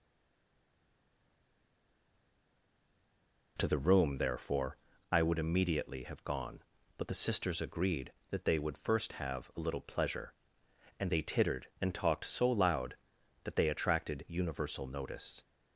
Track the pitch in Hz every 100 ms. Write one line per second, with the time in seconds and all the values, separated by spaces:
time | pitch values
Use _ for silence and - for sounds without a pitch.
0 | _ _ _ _ _ _ _ _ _ _
1 | _ _ _ _ _ _ _ _ _ _
2 | _ _ _ _ _ _ _ _ _ _
3 | _ _ _ _ _ - 82 78 76 95
4 | 78 67 67 62 - 69 65 - _ _
5 | _ 85 82 80 80 90 87 78 - 65
6 | 62 76 - 69 60 57 _ _ _ -
7 | - - - 110 95 82 76 85 95 76
8 | 65 _ _ 95 - 80 76 73 - 110
9 | - - 69 65 - - 80 73 - -
10 | 73 58 53 _ _ _ _ _ - _
11 | 95 82 - - 92 67 - _ 95 -
12 | 87 78 - - 123 113 92 73 64 -
13 | _ _ _ _ - - 80 76 - 82
14 | - 73 - 85 87 78 73 - 67 67
15 | 67 55 - - _ _ _